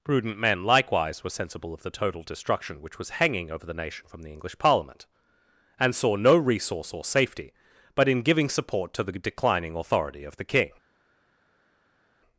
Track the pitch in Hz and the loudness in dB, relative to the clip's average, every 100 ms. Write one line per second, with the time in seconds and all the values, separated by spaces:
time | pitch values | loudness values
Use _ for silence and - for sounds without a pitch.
0 | - 139 113 104 113 92 98 131 - 92 | 2 0 0 0 0 2 4 4 6 0
1 | 78 78 90 - 87 85 85 80 92 - | 0 -4 -8 -6 -8 -8 -10 -10 -10 -4
2 | 104 85 78 78 - 104 - 73 78 - | -4 -4 -12 -8 -2 -4 -4 -12 -14 -12
3 | 92 - 165 104 82 80 82 82 80 - | -12 0 0 0 -6 -10 -8 -8 -8 -10
4 | - 82 78 76 90 - 156 123 67 - | -18 -18 -16 -12 -14 0 4 4 0 -18
5 | - _ _ _ _ _ _ _ 127 120 | -20 _ _ _ _ _ _ _ 0 2
6 | 123 101 117 165 131 110 - 85 78 85 | 2 4 6 6 4 0 0 -4 -6 -6
7 | - 139 131 - - _ _ _ _ - | 0 2 0 -2 -16 _ _ _ _ 2
8 | 135 127 120 160 143 - - 101 87 - | 4 4 4 2 2 -2 -2 -4 -4 -4
9 | 95 92 - - 123 90 82 82 82 104 | -6 -6 -8 0 2 2 -2 -8 0 0
10 | 73 71 71 - 98 135 87 _ _ _ | 0 -8 -14 -12 -2 0 0 _ _ _
11 | _ _ _ _ _ _ _ _ _ _ | _ _ _ _ _ _ _ _ _ _
12 | _ _ _ | _ _ _